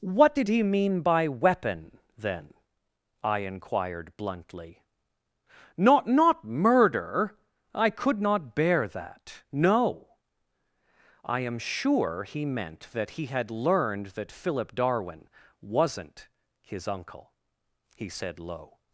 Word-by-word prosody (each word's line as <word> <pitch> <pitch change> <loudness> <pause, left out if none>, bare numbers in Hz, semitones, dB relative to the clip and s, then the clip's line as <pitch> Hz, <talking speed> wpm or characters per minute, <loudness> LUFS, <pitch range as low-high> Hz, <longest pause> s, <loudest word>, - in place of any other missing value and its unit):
"What 295 +11 +6
did 270 -5 +1
he 225 +2 +3
mean 200 -2 +1
by 165 -1 +3
weapon 120 - 0 0.2
then?" - - -6 0.7
I 105 -1 0
inquired 90 -3 -6
bluntly. 90 -4 -11 0.9
"Not 255 +10 +6
not 315 +7 +5
murder! 210 - +3 0.4
I 225 +1 +3
could 250 +2 -1
not 205 - -1
bear 165 -4 +3
that! - - -14
No. 200 - +1 1.1
I 120 +1 -2
am 120 -1 -5
sure 270 - 0
he 150 -1 -7
meant 105 - -7
that 110 -3 -4
he 160 -3 -7
had 125 -3 -4
learned 110 - 0
that 100 +2 -10
Philip 175 -7 -5
Darwin 115 -11 -3 0.3
wasn't - - -3 0.3
his - - -11
uncle," 95 -4 -9 0.6
he - - -10
said - - -8
low. 85 -1 -13
140 Hz, 115 wpm, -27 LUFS, -, 1.1 s, What